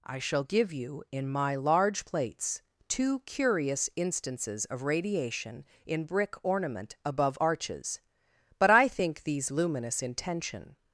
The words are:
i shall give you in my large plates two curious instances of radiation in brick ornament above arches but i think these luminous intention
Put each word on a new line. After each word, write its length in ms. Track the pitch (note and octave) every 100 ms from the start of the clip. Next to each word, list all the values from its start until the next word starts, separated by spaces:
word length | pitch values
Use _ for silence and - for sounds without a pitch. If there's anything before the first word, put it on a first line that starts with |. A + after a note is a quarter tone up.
i 160 | - C3
shall 240 | - D3
give 300 | C#3 G#3 G#3+
you 320 | D3 B2 D3 -
in 180 | C3+ C3+
my 260 | C#3 C#3
large 520 | C#3 C#3+ E3 G3+ G3
plates 560 | - E3+ A#2+ - - - _ _ _
two 340 | - C4 C4+
curious 680 | - - C4 F#3+ C#3 C#3 -
instances 680 | - F3+ F3 C3+ B2+ - G#2
of 180 | - B2
radiation 800 | C#3 D#3 G3 G3 B2 - A2+ B2 - _
in 200 | - D#3+
brick 300 | D#3 F#3 G3+ -
ornament 520 | F3 G3 E3+ G#2 G#2+ -
above 340 | D3 C#3 C#3 C#3
arches 640 | D#3+ D#3+ - D#2 - - _ _ _ _ _ _
but 120 | F#3+
i 180 | A3 C4
think 340 | - F3 D3+
these 280 | - C#3+ C3
luminous 520 | C#3 E3+ C#3 A#2 -
intention 760 | B2+ A#2+ F#3 E3+ - G2+ - - _